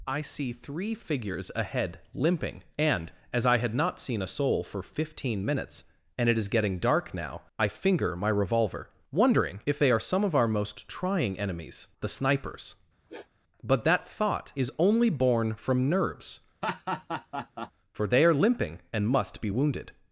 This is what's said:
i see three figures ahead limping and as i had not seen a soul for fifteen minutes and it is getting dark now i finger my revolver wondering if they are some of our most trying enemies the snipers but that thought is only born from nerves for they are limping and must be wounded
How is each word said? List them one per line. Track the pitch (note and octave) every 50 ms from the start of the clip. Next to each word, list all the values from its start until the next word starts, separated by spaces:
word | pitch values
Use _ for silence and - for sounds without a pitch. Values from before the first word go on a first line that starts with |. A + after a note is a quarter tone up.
| -
i | C3 C3+ D3+
see | D3+ - - - C#3+ B2
three | A#2+ - - - C#3+ E3 G3 A3 A3+
figures | G#3+ - - D#3 C3 A2+ G2 F2 E2 F#2+ - -
ahead | A2+ G#2+ - - C3 G#2+ F2 E2 - - - -
limping | - C3+ E3 F3+ - - D#2 - - - - _
and | - D3+ D#3 A#2+ F2 E2 - - - - -
as | - B2 A2
i | B2 B2
had | A2+ A#2+ A2+ G#2+
not | C3 D#3 F3+ - -
seen | - - B2 G#2
a | F#2+
soul | F2+ - - C#3 C3+ G#2 E2+ F2+
for | - - G2
fifteen | F2+ - - - D#3 - - - - B2+ A2 G2 F#2+
minutes | B2 D3 A#2+ C#2+ - - - - _ _ _ _ _ _
and | - A#2+
it | A#2 A#2 A2+
is | G#2 G2+
getting | - A2+ G#2 G2+ F#2+ F2
dark | A2+ A#2 C#3+ F3 E3+ - -
now | F2+ E2 C#2+ C#2+ E2+ - - _
i | - A2
finger | G#2+ - - - F#3+ G3 C#3 G#2+ F2 F2
my | F2+ G2 G#2+
revolver | G#2+ G2+ G2+ F2 A#2 A#2 A2+ F#2 - C2 B1+ - _ _ _ _
wondering | C3 D#3+ A#3+ C4+ A3 C3 F2+ C#2+ E2 G#2 -
if | D3 C#3+ -
they | D3+ C3
are | A#2+ A2+
some | - - - G3 G#3
of | G3 D#3
our | C#3 A#2+
most | A2+ A2 G#2+ G#2 - - - -
trying | - - - - F#3 G3+ F#3 C3 G2+ F#2+ -
enemies | G2+ G2 F2 E2 D#2+ B1+ - - - _ _ _
the | - G#2+
snipers | - - C3+ C3+ C#3+ C#3 - C#2 - - - - - _ _ _ _ _ _ _ - - - _ _ _ _ _ _ _
but | - G#2+ C3 C3 -
that | D#3 F3 - - -
thought | - - G#3+ G#3 C3 - - - -
is | - B2+ B2 - -
only | E3+ G3+ A3 A#3 A#3+ A#3
born | E3 B2+ C3 B2+ A#2+ A2+ A2+ A2 A2
from | - - - B2+ B2+ B2+ C#3
nerves | E3+ F#3+ D#3+ F2 D#2 - - - - - _ _ _ _ - G#3+ F3+ - _ F#3+ E3+ E3 - _ E3+ D3 - _ - C#3 - _ _ A#2 A2+ - _ _ _ _ _
for | - G#2+
they | G2+ A#2+ C3 D#3
are | E3+ D#3+
limping | C#3 E3+ A#3 B3 A#3+ G2 D#2 D#2+ - - _
and | - G#2+ G2+
must | A2 C3+ B2+ G2 - - -
be | -
wounded | G#2 F#2+ A#2+ C#3+ D3+ B2+ D2+ - - - _ _ _